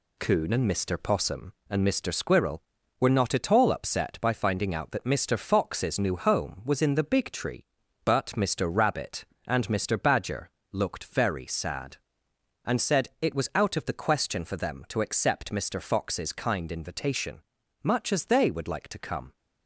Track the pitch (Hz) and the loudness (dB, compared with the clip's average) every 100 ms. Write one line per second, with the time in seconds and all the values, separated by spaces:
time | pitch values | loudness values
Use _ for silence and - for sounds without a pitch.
0 | _ _ - 90 82 120 120 87 - 90 | _ _ 0 2 2 2 2 0 -2 -4
1 | - 101 - 67 87 _ _ 98 98 - | 0 0 0 -4 -8 _ _ 2 2 0
2 | - - - 185 87 78 _ _ _ _ | -4 -4 2 4 4 -4 _ _ _ _
3 | 127 135 123 131 - 220 226 - - 92 | 4 4 2 0 4 6 6 2 -2 -2
4 | 78 - 113 110 101 92 98 80 76 104 | -2 0 -2 2 0 0 0 -2 -4 -4
5 | 123 139 - 113 - 214 - - 85 90 | -2 -2 0 -2 4 2 2 -4 -4 0
6 | 98 90 214 170 71 - 120 143 151 139 | 0 2 2 2 0 -8 -2 0 2 2
7 | 156 262 - - - 123 _ _ _ _ | 2 0 0 -8 -8 -10 _ _ _ _
8 | - 120 - - 98 - 87 92 107 71 | 2 2 2 -2 -2 0 0 4 2 2
9 | - - - _ - 127 117 107 - 110 | -8 -12 -16 _ -2 -2 0 -2 0 0
10 | 147 127 85 69 - _ _ 98 98 - | 4 2 0 -8 -8 _ _ -2 -2 -4
11 | - - 113 73 64 - 87 67 65 - | -4 0 0 0 -6 -6 -4 -6 -10 -18
12 | _ _ _ _ _ _ - 123 - 143 | _ _ _ _ _ _ -2 -2 2 2
13 | 127 _ 160 139 - 185 208 156 - - | 2 _ -2 -2 -2 0 0 0 -4 -4
14 | - 151 - 98 80 87 85 69 - 113 | 0 0 0 -4 -4 -4 -4 -6 -6 -4
15 | 107 - 135 - - 101 - 92 - 110 | -2 0 0 0 -4 -4 -4 -6 0 -2
16 | - - 80 - 120 98 82 82 80 - | 0 -6 -6 -4 -4 -2 -4 -6 -8 -4
17 | 143 131 - - _ _ _ _ 165 233 | -4 -4 -6 -10 _ _ _ _ -2 -2
18 | - 185 - 247 220 82 80 78 - - | 0 -4 2 4 4 0 -4 -6 -8 -14
19 | - 78 65 _ _ _ | -6 -6 -8 _ _ _